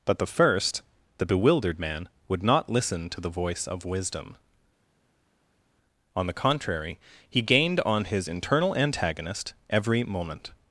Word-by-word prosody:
But - - +1
the - - 0
first, - - +3 0.4
the - - -1
bewildered 95 - +3
man, 80 +1 -5 0.2
would 95 0 -3
not 125 +4 +4
listen 100 -8 -1
to 90 - -8
the 90 - -4
voice 85 0 -4
of 90 0 -8
wisdom; 90 0 -5 1.8
on 95 0 -1
the 90 - -3
contrary, 85 - -1 0.3
he 125 - +3
gained 150 +10 +5
on 105 -1 +1
his 95 -5 -2
internal 140 - +1
antagonist 85 - -1 0.2
every 115 +3 +2
moment. 85 -8 -7
95 Hz, 140 wpm, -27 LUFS, 85-120 Hz, 1.8 s, gained